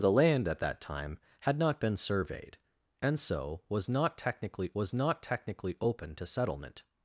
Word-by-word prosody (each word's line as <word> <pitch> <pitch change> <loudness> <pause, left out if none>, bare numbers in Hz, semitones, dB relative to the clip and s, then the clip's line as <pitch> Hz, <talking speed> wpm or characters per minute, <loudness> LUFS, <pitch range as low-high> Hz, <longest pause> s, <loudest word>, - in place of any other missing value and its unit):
The 95 - +7
land 140 - +7
at 80 -2 0
that - - -2
time 75 +3 -6 0.2
had 140 +2 +2
not 155 -3 +3
been 110 -2 +1
surveyed, 100 -1 -1 0.5
and 145 +3 +3
so 80 - +1
was 105 -2 0
not 145 +6 +2
technically 105 -7 -4
was 105 -2 -1
not 150 +6 +1
technically 105 -7 -4
open 110 -9 -1
to 90 - -7
settlement. 70 - -2
105 Hz, 170 wpm, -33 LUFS, 90-135 Hz, 0.5 s, The